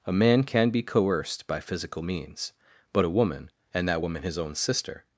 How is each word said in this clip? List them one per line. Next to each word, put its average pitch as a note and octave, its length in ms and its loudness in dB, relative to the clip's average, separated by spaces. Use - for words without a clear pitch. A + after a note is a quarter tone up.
A F#2+ 60 -2
man A#2 320 6
can A#2 260 2
be A2+ 120 0
coerced F#2+ 640 0
by D2 120 -2
physical E2 420 -8
means, E2+ 520 -8
but F#2+ 120 4
a E2+ 60 2
woman... E2+ 420 0
and F2+ 140 0
that E2 160 0
woman E2 240 -4
his E2+ 160 -4
own D#2 160 -4
sister! - 500 -4